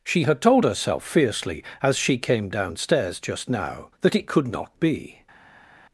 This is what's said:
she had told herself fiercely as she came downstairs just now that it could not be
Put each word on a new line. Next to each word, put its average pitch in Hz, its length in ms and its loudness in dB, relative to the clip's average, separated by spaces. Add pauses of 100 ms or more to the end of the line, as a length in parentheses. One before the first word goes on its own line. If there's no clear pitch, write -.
she 170 200 2
had 147 180 2
told 254 220 6
herself 98 420 0
fiercely 101 580 0 (180)
as 135 160 2
she 135 200 0
came 110 320 -2
downstairs 95 680 -2
just - 300 -8
now 78 400 -6 (120)
that - 140 2
it - 120 -2
could 147 200 2
not 78 320 -8
be - 420 -4 (720)